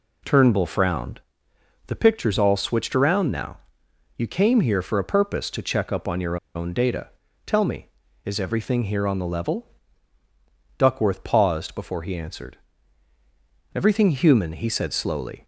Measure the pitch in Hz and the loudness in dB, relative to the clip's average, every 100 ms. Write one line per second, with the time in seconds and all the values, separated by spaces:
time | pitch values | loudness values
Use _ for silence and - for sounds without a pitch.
0 | _ _ - 139 127 101 87 - 92 78 | _ _ 2 6 6 4 0 2 2 0
1 | 60 - _ _ _ _ _ _ - - | -6 -12 _ _ _ _ _ _ -10 2
2 | 226 220 113 98 101 101 - 117 - 131 | 2 4 -2 2 2 2 -2 -4 -2 0
3 | 143 196 170 76 - - _ _ _ _ | 0 0 -2 -4 -8 -14 _ _ _ _
4 | _ - 120 - 208 247 131 95 - 101 | _ -8 -6 0 2 4 2 0 0 -2
5 | 92 202 202 76 - - - 107 95 92 | 0 0 0 -2 -6 -8 -4 -4 -2 -4
6 | - 90 87 87 _ 85 85 90 123 78 | -2 -4 -2 -4 _ -8 -4 -2 -2 -2
7 | - _ _ _ - 208 185 80 - _ | -10 _ _ _ -2 0 0 -4 -12 _
8 | _ _ - 104 92 113 - 123 104 101 | _ _ -8 -6 -2 -4 -2 -2 -2 -2
9 | 101 95 90 85 90 202 - _ _ _ | -2 -2 -4 -4 -4 -6 -8 _ _ _
10 | _ _ _ _ _ _ _ _ 135 - | _ _ _ _ _ _ _ _ 2 2
11 | 107 95 - 113 98 80 - - - 87 | -2 -2 0 2 4 0 -6 -12 -8 -8
12 | 85 87 80 - 62 - _ _ _ _ | -6 -8 -8 -12 -16 -18 _ _ _ _
13 | _ _ _ _ _ _ _ - 190 208 | _ _ _ _ _ _ _ 0 0 4
14 | 202 135 165 123 82 78 113 - 80 - | 2 4 6 6 2 -4 -6 -4 -4 -4
15 | 98 76 60 50 | -4 -4 -6 -12